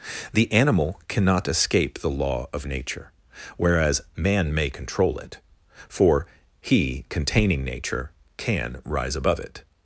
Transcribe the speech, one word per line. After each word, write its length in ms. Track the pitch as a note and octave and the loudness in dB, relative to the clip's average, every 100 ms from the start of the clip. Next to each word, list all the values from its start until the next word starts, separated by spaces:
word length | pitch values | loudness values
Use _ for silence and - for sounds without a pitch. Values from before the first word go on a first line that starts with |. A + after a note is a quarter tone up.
| - - - | -12 -12 -2
The 180 | G#2+ A2+ | 0 4
animal 480 | A2 C#3 F#2+ D2+ - - | 4 4 4 0 -4 -4
cannot 400 | - F#2+ F#2 - | 0 2 2 0
escape 520 | - - G2 C#2+ - | 0 2 2 0 -2
the 100 | D#2+ | -4
law 380 | C#2 C#2 B1 A#1 | 0 0 -2 -4
of 120 | C#2+ | -8
Nature, 460 | C#2 C2+ C2 - - _ _ - - - | -6 -6 -6 -10 -14 _ _ -20 -18 0
whereas 440 | F2 E2+ D#2 - - | 2 4 2 0 -4
man 380 | - F2+ G2+ D#2+ | -2 0 2 2
may 160 | D#2 C#2+ | 0 -2
control 480 | - C2 - F#2 - | -4 -6 0 0 0
it, 200 | - - _ _ _ - - | -10 -18 _ _ _ -20 -16
for 380 | - F#2 C#2+ - _ _ _ | 4 4 4 -2 _ _ _
he, 440 | - B2 C2+ C2 - | 2 2 2 -4 -4
containing 540 | F2 D2 - G#2 C#2+ | -4 0 2 2 0
nature, 480 | B1+ B1 - B1 C2 _ _ - | -2 -6 -6 -6 -8 _ _ -8
can 440 | - F#2 A#1 B1 | -4 -2 -4 -10
rise 300 | - D2 C2 | -6 -4 -4
above 240 | C2+ C2 - | 0 0 0
it. 240 | - - _ _ | -6 -16 _ _